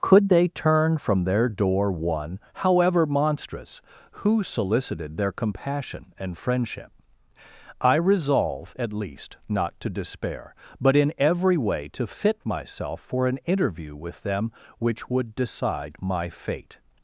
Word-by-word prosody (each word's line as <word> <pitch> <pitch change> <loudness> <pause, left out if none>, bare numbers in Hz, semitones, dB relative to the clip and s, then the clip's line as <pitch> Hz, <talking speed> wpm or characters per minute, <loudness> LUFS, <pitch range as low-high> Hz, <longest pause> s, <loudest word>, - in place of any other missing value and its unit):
Could 195 +1 +8
they 175 -1 +7
turn 160 -1 +3
from 100 -10 +1
their 100 +6 +3
door 100 -3 +1
one, 80 +1 -3
however 180 -2 +4
monstrous, 150 - -2 0.3
who 215 +1 +2
solicited 100 - -2
their 100 -1 +1
compassion 125 +8 -5
and 90 -3 -6
friendship? 125 +1 -2 0.9
I 130 +2 +6
resolve, 170 -5 +2
at 120 -4 -3
least, 100 -10 -8
not - - -2
to - - -4
despair, - - -7 0.3
but 135 +2 +5
in 145 +1 +5
every 175 +5 +4
way 100 - -1
to - - -4
fit - - -1
myself - - -5
for 130 0 -1
an 130 +1 0
interview 85 - -1
with 85 +3 -10
them 100 +3 -2 0.3
which 115 0 -2
would 125 -3 -1
decide 75 - -3
my 90 -2 -2
fate. - - -8
120 Hz, 135 wpm, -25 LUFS, 95-155 Hz, 0.9 s, Could